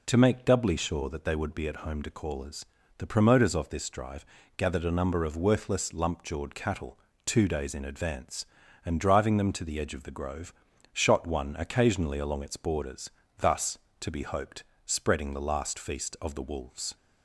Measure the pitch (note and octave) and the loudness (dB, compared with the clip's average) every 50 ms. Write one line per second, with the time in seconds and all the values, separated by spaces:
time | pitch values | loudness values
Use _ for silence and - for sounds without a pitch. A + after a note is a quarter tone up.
0 | _ - - A#2+ B2+ B2+ A#2+ B2 - - B2+ B2 A#2 G2 E2 D#2 - - E2+ C#2+ | _ 4 6 8 8 8 6 4 4 4 4 6 6 2 2 0 -2 -4 -2 -2
1 | C#2 C#2 D#2 D2+ _ E2+ D#2+ D#2 D#2 D2 - - D#2 D2+ D2 - - E2+ D#2 D2+ | -2 -4 -6 -6 _ -2 -2 -2 -2 -4 -4 -4 -6 -6 -6 -6 -6 -6 -6 -6
2 | D2 D2+ _ - - D#2 D2 C2+ C2+ C#2+ D2 - - _ _ _ _ _ _ - | -6 -8 _ -8 -8 -6 -6 -8 -10 -12 -14 -16 -16 _ _ _ _ _ _ -12
3 | B2 - - A2+ G#2+ A2+ B2 C3 A#2+ F2 D#2 E2 C#2+ - - D2+ - - - - | -10 0 2 6 8 8 8 8 6 4 2 -2 -4 -4 -8 -8 -8 -8 -10 -10
4 | B1+ C2 C#2 C#2+ - _ - - - _ _ - F#2+ F#2 E2+ F2+ E2 E2+ E2+ F2 | -12 -10 -12 -14 -14 _ -20 -20 -20 _ _ -2 -2 0 0 0 0 0 2 2
5 | F2+ F#2 F2 F2 E2 D#2 D2+ E2 E2+ G#2 A2 - - - G2+ F#2 - - - D#2 | 2 2 2 0 -2 -2 -2 0 2 2 2 2 0 -4 -4 -4 -4 -6 -4 -2
6 | E2 E2+ E2+ - - - E2+ D2 C#2+ C#2 - - - G#2+ F#2 - D2 B1 - _ | -2 -2 -2 -4 -8 -8 -6 -6 -6 -8 -10 -6 -6 -6 -6 -6 -8 -14 -14 _
7 | _ _ _ _ _ - - A#2+ G#2 E2+ E2 D2 C#2 C#2 - D2 C#2 C#2 C#2+ - | _ _ _ _ _ 0 4 4 4 4 2 -2 -4 -6 -6 -8 -8 -8 -6 -4
8 | F2 E2 C#2+ B1+ B1+ - - - - _ _ _ - - - _ _ F2 E2+ D#2 | -4 -4 -4 -6 -10 -12 -12 -12 -12 _ _ _ -20 -20 -20 _ _ -2 -2 2
9 | - G2 F#2+ G#2 G#2 A2 G#2+ G#2 G2+ G2 F#2 - F2 D#2+ D2+ D2+ D2+ C#2 - C2+ | 4 6 6 6 6 6 2 4 2 2 0 -2 -6 -6 -4 -4 -6 -6 -8 -12
10 | - C#2+ C#2 - D2 C2+ C#2+ D#2 F2 - - _ _ _ _ _ - _ _ - | -12 -14 -12 -10 -10 -10 -8 -10 -12 -14 -16 _ _ _ _ _ -20 _ _ 0
11 | - - A2 - - E2+ D#2+ D2 C#2 C#2+ D2 D#2 E2 - - B2 A#2+ A#2+ F#2+ F2+ | 4 6 4 4 4 -2 -2 -2 -2 -4 -6 -6 -8 -2 2 4 4 4 4 4
12 | E2+ D2 C#2+ C#2+ C#2+ D2 D2 C#2+ C#2+ C#2 - - - E2+ D#2 D2+ C#2 C2 C2 - | 0 0 0 -2 -2 -2 -4 -4 -6 -10 -12 -6 -4 -2 -2 -2 -4 -6 -10 -12
13 | - - _ _ _ _ _ - - E2+ D2 - - - - - _ _ _ _ | -16 -16 _ _ _ _ _ 0 2 2 2 2 -2 -6 -6 -10 _ _ _ _
14 | - - D#2 D2 C#2 - - D2 C#2 - - - - _ _ _ _ - - - | -8 -6 -6 -6 -6 -4 -6 -6 -6 -8 -14 -20 -20 _ _ _ _ -6 -6 -2
15 | _ G#2+ F#2 D2+ D2+ C#2+ C#2 C#2 C#2+ D2 D2+ D2 C2+ - - - - - D2+ C2+ | _ 0 0 2 0 -6 -6 -4 -2 -2 -2 -2 -2 -4 -8 -8 -8 -8 -8 -8
16 | - - - - - E2 C#2+ - C2 D2 D2 C2+ B1 B1 _ - - - - _ | -8 -10 -10 -8 -8 -6 -6 -6 -8 -6 -8 -8 -10 -12 _ -10 -10 -10 -10 _
17 | _ _ _ _ | _ _ _ _